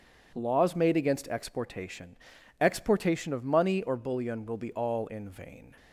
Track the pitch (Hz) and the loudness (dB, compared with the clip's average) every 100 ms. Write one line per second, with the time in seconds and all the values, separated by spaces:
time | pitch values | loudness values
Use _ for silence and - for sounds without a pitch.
0 | _ - _ 120 117 131 175 175 165 160 | _ -20 _ -6 0 4 4 4 4 4
1 | 143 139 - 117 - - 117 - 92 - | 2 0 -2 -6 -4 -6 -6 -8 -10 -12
2 | 90 87 - - - _ 165 - - 202 | -16 -18 -20 -20 -20 _ 2 2 2 2
3 | 180 165 170 131 127 156 185 190 - 127 | 4 0 -2 -4 2 4 4 0 -2 -4
4 | 127 127 117 113 107 113 113 - 117 117 | -2 -2 -2 -6 -6 -6 -6 -4 -2 -2
5 | 110 107 101 92 - 71 - - - | -4 -8 -10 -14 -16 -16 -20 -20 -20